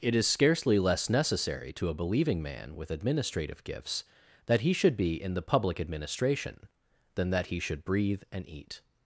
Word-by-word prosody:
It 120 -1 +1
is 115 -2 +5
scarcely 145 -8 +5
less 95 -1 +2
necessary - - 0
to - - -3
a 80 - -2
believing 90 - 0
man 70 -3 -10
with - - -11
administrative 95 - -3
gifts - - -5 0.4
that 120 0 +4
he 175 +4 +3
should 185 - +4
be 85 -4 -1
in 95 -2 -5
the 90 - -3
public - - +1
administration, 80 - -3 0.5
than 90 0 -1
that 90 -1 0
he 90 - -4
should 80 -4 -5
breathe 100 +1 0
and 95 -2 -8
eat. 75 -3 -13
95 Hz, 180 wpm, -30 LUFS, 80-120 Hz, 0.5 s, is